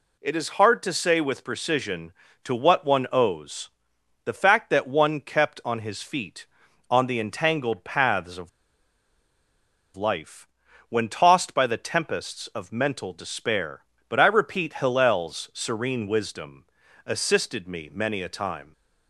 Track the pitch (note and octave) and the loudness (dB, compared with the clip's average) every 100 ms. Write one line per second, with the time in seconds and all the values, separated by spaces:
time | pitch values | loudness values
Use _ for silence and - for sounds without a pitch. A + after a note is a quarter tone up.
0 | _ _ - D#3+ C#3+ - G#3 A#3+ F#3+ D#3 | _ _ -6 -4 -6 6 6 6 -2 -2
1 | F3+ E3 C#3+ B2 - A#2 - D3+ G#2+ F2 | 2 2 2 -4 -6 -8 -2 -2 -2 -8
2 | E2 _ _ _ - A#2+ D3+ F3+ C#3 C3+ | -10 _ _ _ -6 2 4 4 4 0
3 | B2 C3 A2+ D#2+ D2 - - _ _ _ | 2 2 2 0 -10 -14 -14 _ _ _
4 | _ _ - A2 F#3+ A3 - C#3+ B2+ C#3+ | _ _ -8 2 4 4 4 0 2 2
5 | D3+ D3+ - D#3 D3 - B2 A#2 G#2+ G2 | 2 2 -2 0 0 -2 -6 -6 -6 -10
6 | - D3+ F2+ - - _ _ _ _ B2 | -10 -8 -10 -14 -20 _ _ _ _ 2
7 | B2+ A#2+ G#2+ - D#3+ D#3+ A#2+ G#2 - - | 2 -2 -4 -2 0 0 -2 -4 -4 0
8 | C3 G2 E2+ F2+ E2+ _ _ _ _ _ | 2 0 -4 -14 -14 _ _ _ _ _
9 | _ _ _ _ _ _ _ _ _ F#2+ | _ _ _ _ _ _ _ _ _ -4
10 | G#2+ F2+ D2+ - - _ _ - _ A#2 | -2 -2 -6 -20 -20 _ _ -20 _ -2
11 | A2+ - F3 F3+ - - C3 A2+ - E3+ | -2 4 6 6 2 -2 0 -2 -2 -4
12 | D#3 F#2 - - - A2+ F2+ A2+ C#3+ C3 | -2 -6 -6 -14 -10 -10 -8 -2 -2 -2
13 | G2 F2+ G2+ - B2 G#2 D#2+ C2+ _ _ | -10 -12 -12 -6 -2 -2 -2 -10 _ _
14 | _ - F3 G#3+ - G3 D#3+ - C3+ B2+ | _ 4 6 4 0 -6 -6 -2 0 4
15 | B2+ G2 E2 - - - - A2 B2+ B2+ | 4 4 -2 -10 -14 -10 -6 -4 -4 -4
16 | G2+ A2 F#2+ - D2+ C#2 _ _ _ _ | -2 -2 -2 -12 -14 -18 _ _ _ _
17 | - A2 - G3 - A#2 F2+ F2 D2+ F2+ | -8 -6 0 0 0 -8 -10 -12 -12 -6
18 | A2 G2+ F2 - G2 D#2+ C#2+ _ _ _ | -4 -4 -8 -8 -8 -8 -14 _ _ _